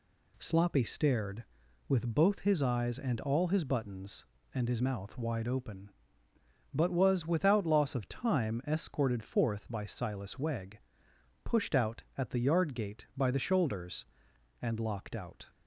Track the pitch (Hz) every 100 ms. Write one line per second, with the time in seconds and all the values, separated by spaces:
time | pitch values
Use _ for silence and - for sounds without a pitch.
0 | _ _ _ - - 160 170 143 117 -
1 | 147 120 101 104 - _ - _ - 127
2 | 117 110 180 196 202 175 131 120 120 120
3 | 131 117 143 147 180 190 139 123 101 95
4 | 98 - - _ _ 127 120 117 127 120
5 | 101 - 113 117 113 131 123 98 101 _
6 | _ _ _ _ _ _ _ 135 175 175
7 | 190 190 160 165 196 208 165 156 143 123
8 | - - 240 156 110 113 147 156 - -
9 | 135 123 - 220 135 104 - 110 104 -
10 | 117 101 101 - 156 120 95 - _ _
11 | _ _ _ _ - 233 - 139 110 113
12 | _ - 131 123 123 175 170 117 104 101
13 | - - 127 131 - 185 160 98 90 -
14 | - _ _ _ _ _ 120 113 110 98
15 | - 113 87 85 - _